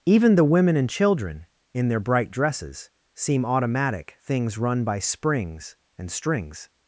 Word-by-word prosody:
Even 220 +5 +6
the 170 - +6
women 170 +2 +4
and 130 -4 +1
children 105 - 0 0.3
in 125 -1 -1
their 115 -2 0
bright 120 +1 0
dresses 125 - -4 0.2
seem 135 -4 -1
automatic 130 +2 -2
things 120 -6 -3
run 120 +1 -1
by 105 -2 -3
springs 95 - -3 0.2
and 90 0 -11
strings." 90 - -5
125 Hz, 150 wpm, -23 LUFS, 105-150 Hz, 0.3 s, Even